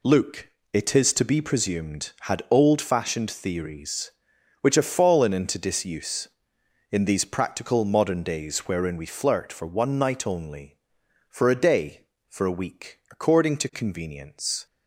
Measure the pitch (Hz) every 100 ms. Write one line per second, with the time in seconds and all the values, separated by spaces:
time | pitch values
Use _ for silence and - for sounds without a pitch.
0 | 127 143 - - - _ _ 104 - 139
1 | 127 - 160 151 151 131 98 85 80 76
2 | - _ - 95 - 123 147 151 - 123
3 | - 117 110 - 98 85 78 73 73 -
4 | - _ _ _ _ _ 139 147 143 -
5 | 180 165 117 95 92 95 95 - 92 78
6 | - - - _ _ _ _ _ _ 101
7 | 101 98 - - 120 - - 120 101 107
8 | 98 87 85 80 76 - - 90 90 85
9 | 80 - 139 110 - - 82 92 123 139
10 | 135 127 110 87 80 71 71 _ _ _
11 | _ _ _ - 123 127 170 120 76 -
12 | _ _ _ - 95 90 90 _ - -
13 | _ - - 160 156 143 - - 110 87
14 | 80 71 71 - - - - _